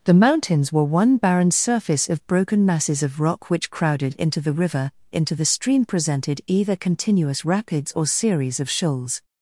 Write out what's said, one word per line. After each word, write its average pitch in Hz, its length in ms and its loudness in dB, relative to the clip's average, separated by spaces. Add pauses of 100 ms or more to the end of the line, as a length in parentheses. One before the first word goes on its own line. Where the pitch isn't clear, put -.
The 175 100 8
mountains 185 580 4
were 151 100 2
one 185 340 2
barren 180 340 2
surface 208 580 -2
of 160 160 -4
broken 190 400 0
masses 156 380 0
of 143 160 -4
rock 156 320 -2
which - 180 -2
crowded 143 460 -2
into 156 260 -2
the 151 100 -2
river, 143 400 -2 (180)
into 160 260 -2
the 151 80 -4
stream 262 400 0
presented 147 640 -2
either 190 300 0
continuous 175 680 0
rapids 160 480 -2
or 160 140 -2
series 147 560 -2
of 131 80 -4
shoals. 127 520 -4 (200)